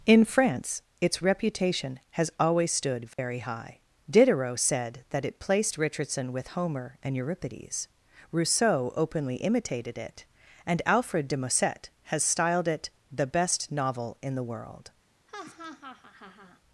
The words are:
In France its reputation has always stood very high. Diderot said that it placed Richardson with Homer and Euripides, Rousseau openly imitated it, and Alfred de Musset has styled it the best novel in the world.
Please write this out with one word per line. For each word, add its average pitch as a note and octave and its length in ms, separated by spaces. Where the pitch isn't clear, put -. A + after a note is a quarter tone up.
In A3+ 200
France - 560
its - 220
reputation F3+ 760
has E3 280
always E3+ 320
stood A#2+ 380
very B2 300
high. A#2 380
Diderot C#3+ 500
said B2 520
that C#3 140
it - 140
placed G3+ 380
Richardson D3 540
with B2+ 180
Homer C#3+ 540
and C3+ 120
Euripides, C3+ 720
Rousseau E3 640
openly D3 400
imitated C3+ 640
it, - 280
and F3 200
Alfred F3+ 420
de C#3+ 100
Musset C3 520
has D#3 180
styled E3+ 440
it D#3+ 220
the C3+ 160
best E3+ 460
novel B2+ 500
in C3+ 120
the B2+ 80
world. A#2 500